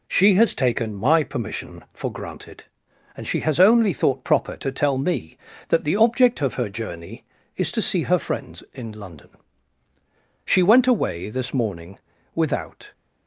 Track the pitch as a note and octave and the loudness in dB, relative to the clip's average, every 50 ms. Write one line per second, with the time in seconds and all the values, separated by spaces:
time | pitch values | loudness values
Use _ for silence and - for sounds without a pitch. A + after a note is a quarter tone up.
0 | _ _ - - - G#3+ F#3 F#3 A#3 - - - C3+ B2 A2 - A#2 A2 G#2 G2 | _ _ 0 2 4 4 6 4 2 2 2 0 0 0 0 0 -4 -4 -4 -2
1 | G2+ C3 D#3+ E3 D3 - - B2+ G#2 G#2+ G2 - F#2+ F#2 F2 E2+ - _ _ - | 2 2 2 2 2 -2 -4 -4 -4 -4 -8 -10 -10 -10 -12 -14 -14 _ _ -6
2 | - B2 G#2+ A2 G2+ E2+ D#2+ - - E2+ D#2+ - - _ _ _ _ _ _ _ | -6 -6 -4 -6 -8 -8 -10 -10 -12 -14 -14 -16 -18 _ _ _ _ _ _ _
3 | _ _ _ - A#2 - - D3+ - D#3 C#3+ B2+ F#3 G#3+ A#3+ A#3 A3+ G#3 C#3 - | _ _ _ -10 -6 -4 -4 -2 0 0 4 6 6 6 6 4 2 2 0 2
4 | - C#3+ B2+ - _ - D#3 C3 - - F2 - - C#3 C3 - D3+ C#3+ C3+ C3 | 2 0 0 0 _ 2 2 2 2 -4 -10 -6 -6 -6 -2 0 0 0 0 0
5 | C#3 F3+ E3+ A2+ D#2+ - - _ - - - - - _ - E3 - D3 F3 G#3+ | 0 0 -2 -2 -4 -10 -20 _ -20 -20 -20 -20 -2 _ 0 0 2 0 2 4
6 | A3+ A#3 - - B3+ B3 B3 - D3 B2+ - - A#2 G2+ G2 - A2 F#2+ E2+ E2 | 2 2 4 4 2 2 4 0 -2 -2 0 -2 -4 -4 -4 -6 -6 -6 -6 -8
7 | E2 F2+ A2+ - _ _ _ _ _ _ _ - F3+ - - A#3 - - - F3+ | -8 -10 -12 -12 _ _ _ _ _ _ _ -4 -4 -2 -2 -4 -2 0 -2 -2
8 | C3+ G#2+ F3+ E3+ - - C#3+ A2+ - - E2+ - - _ _ C3 A#2+ A2+ G#2+ G#2+ | 0 0 0 0 0 -4 -4 -4 -4 -12 -16 -16 -18 _ _ -10 -8 -8 -8 -10
9 | G2+ F#2 E2+ D2 - - - _ _ _ _ _ _ _ _ _ _ _ _ _ | -10 -10 -12 -14 -16 -20 -20 _ _ _ _ _ _ _ _ _ _ _ _ _
10 | _ _ _ _ _ _ _ _ _ - - F#3+ F3 F3+ A3+ B3+ B3 C4 B3 E3+ | _ _ _ _ _ _ _ _ _ -2 0 2 6 6 6 6 6 4 2 2
11 | C3+ G2+ E2+ E2+ F2+ G#2+ A2+ C3 B2 - - C3 A#2 G#2 F2 E2+ E2 F2 G2 - | 0 -2 -2 -4 -6 -4 -4 -4 -4 -2 0 0 0 0 -2 -6 -10 -12 -14 -18
12 | _ _ _ _ _ _ _ D#3+ E3 C3+ C3+ F#2+ D#2+ D2 - _ - - _ _ | _ _ _ _ _ _ _ -2 0 0 0 -4 -4 -10 -14 _ -20 -20 _ _
13 | _ _ _ _ _ | _ _ _ _ _